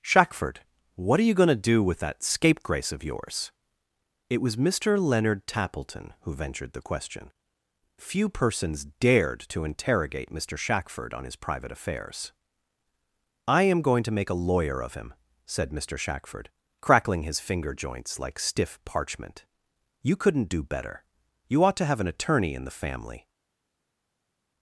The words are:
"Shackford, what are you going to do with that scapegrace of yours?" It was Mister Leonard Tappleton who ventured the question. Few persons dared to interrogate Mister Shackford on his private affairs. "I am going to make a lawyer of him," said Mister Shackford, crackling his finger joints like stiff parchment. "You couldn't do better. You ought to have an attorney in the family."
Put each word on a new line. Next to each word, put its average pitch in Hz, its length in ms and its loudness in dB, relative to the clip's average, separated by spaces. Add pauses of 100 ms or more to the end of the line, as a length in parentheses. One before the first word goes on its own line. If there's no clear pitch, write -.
"Shackford, - 600 2 (340)
what 101 240 4
are 226 100 4
you 214 60 2
going 175 200 6
to 107 140 0
do 113 140 6
with 90 160 2
that - 240 -6
scapegrace - 680 0
of 71 120 -8
yours?" - 480 -8 (800)
It 120 100 0
was 113 160 0
Mister 190 420 2
Leonard 110 460 2
Tappleton - 760 -6
who 80 120 -6
ventured 69 400 -8
the 64 80 -10
question. - 500 -8 (680)
Few 208 280 0
persons 82 580 0 (140)
dared 90 500 4
to 80 160 -4
interrogate 76 680 -2
Mister 78 240 -8
Shackford 76 580 -4
on 64 120 -10
his 62 100 -12
private 64 360 -8
affairs. - 600 -8 (1120)
"I 156 180 4
am 180 180 4
going 123 220 4
to 110 140 0
make 98 120 -2
a 90 140 0
lawyer 80 380 2
of 62 120 -8
him," 58 200 -12 (320)
said 73 280 -4
Mister 73 240 -6
Shackford, - 520 -8 (300)
crackling 110 440 4
his 78 180 -4
finger 78 320 -2
joints 62 440 -8
like 67 220 -8
stiff - 460 -2
parchment. - 580 -6 (580)
"You 160 140 2
couldn't 127 400 2
do 76 80 0
better. 58 400 -8 (460)
You 143 120 4
ought 190 140 4
to 180 100 -2
have 139 140 0
an 92 80 0
attorney 87 460 2
in 64 100 -8
the 65 160 -12
family." 58 480 -8 (1300)